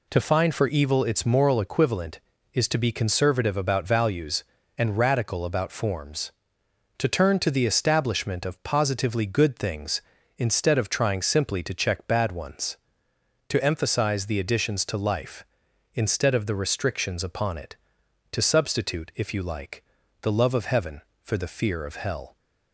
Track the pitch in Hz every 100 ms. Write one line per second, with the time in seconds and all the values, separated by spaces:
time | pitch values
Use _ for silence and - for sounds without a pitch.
0 | _ 131 - 156 165 - 135 147 135 135
1 | 117 107 120 127 143 123 98 - 147 101
2 | 82 - _ _ _ - 117 120 117 -
3 | 110 - 147 127 110 98 92 98 87 113
4 | 117 87 76 - - _ _ - 117 104
5 | 123 131 104 90 87 92 92 - 110 85
6 | 73 76 - _ _ _ _ _ _ -
7 | 135 - 190 196 - 135 117 - - 156
8 | 131 101 - 90 92 - - 147 143 127
9 | 123 113 101 95 151 123 101 78 76 -
10 | _ _ _ - 117 - 160 143 107 -
11 | 113 95 - 156 139 98 85 95 - 98
12 | - 117 113 87 71 - - - _ _
13 | _ _ _ _ _ 139 139 156 - -
14 | 107 104 98 104 92 117 - 98 - 104
15 | 104 87 67 - - _ _ _ _ -
16 | 110 - 139 127 107 101 95 - 135 -
17 | - 87 90 - 104 82 - - _ _
18 | _ _ _ - - 156 147 - 101 85
19 | 80 - 107 101 87 78 69 - _ _
20 | _ _ 110 107 123 127 - 123 82 73
21 | _ _ - 101 90 - 110 85 73 -
22 | 101 78 65 _ _ _ _